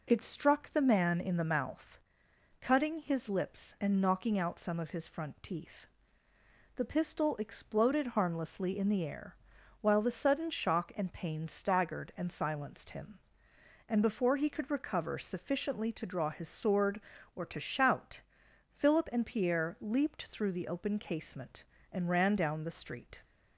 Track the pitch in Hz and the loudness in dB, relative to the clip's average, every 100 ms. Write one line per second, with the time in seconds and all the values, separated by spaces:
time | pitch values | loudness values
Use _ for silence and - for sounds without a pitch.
0 | - 240 - - 285 294 - 302 269 202 | 4 2 2 2 4 4 2 2 4 6
1 | 175 175 190 175 160 151 131 - - - | 4 2 0 0 0 0 -2 -8 -18 -20
2 | _ _ _ _ _ _ - 262 302 320 | _ _ _ _ _ _ 2 4 4 -4
3 | - 269 - 190 - - - - 202 196 | -2 -2 0 -2 -2 -8 -12 -4 0 2
4 | 196 - 233 208 175 - - 170 160 170 | 2 0 0 0 -2 -4 -6 -4 -4 -6
5 | - - 151 - - 170 165 - - _ | -8 -8 -10 -10 -10 -10 -10 -20 -20 _
6 | _ _ _ _ _ _ _ - 240 302 | _ _ _ _ _ _ _ -4 0 0
7 | 320 - 302 - 214 - - 214 240 302 | 0 0 0 0 -6 -8 -2 2 4 2
8 | 254 220 180 165 160 - 185 196 196 202 | 0 0 0 -2 -6 -4 -4 0 0 0
9 | 151 139 - - - - - - 214 208 | -2 -6 -14 -20 -20 -20 -20 -2 2 4
10 | 220 - 285 285 330 - 185 165 - - | 2 2 2 2 0 -2 2 0 0 -6
11 | 185 - 170 156 160 - - 185 175 143 | -6 -4 -6 -4 -4 -2 2 2 2 -4
12 | 143 - 180 - 151 151 143 - - - | -10 -6 -6 -2 -2 -4 -8 -10 -10 -10
13 | 151 - _ _ _ _ - - - 214 | -12 -18 _ _ _ _ -20 -20 -2 2
14 | 220 - 247 269 294 - 269 285 - 180 | 2 4 2 4 0 -2 -4 -4 -2 -2
15 | 156 135 - 185 - 277 - - 220 - | -2 -6 -6 -6 -2 -2 -2 -2 -4 -4
16 | 185 180 156 156 165 - 220 202 202 208 | -6 -2 -2 -4 -6 0 2 4 2 -2
17 | - - - - 170 147 - - 262 165 | -14 -20 -16 -10 -6 -6 -4 4 4 4
18 | - - _ _ _ _ _ - 285 311 | -2 -14 _ _ _ _ _ 2 4 6
19 | 320 240 226 226 175 170 160 190 214 247 | 2 -2 -2 0 2 2 0 -4 -2 0
20 | 302 - - - 208 180 - 175 208 208 | 0 -2 -14 -2 -2 -2 -4 -4 -4 -4
21 | - 160 - 143 131 - - _ _ 185 | -4 -6 -6 -10 -14 -16 -20 _ _ -4
22 | 175 175 196 208 156 156 156 - - 123 | 2 4 4 4 0 -2 -6 -6 -8 -10
23 | - - _ _ _ | -12 -20 _ _ _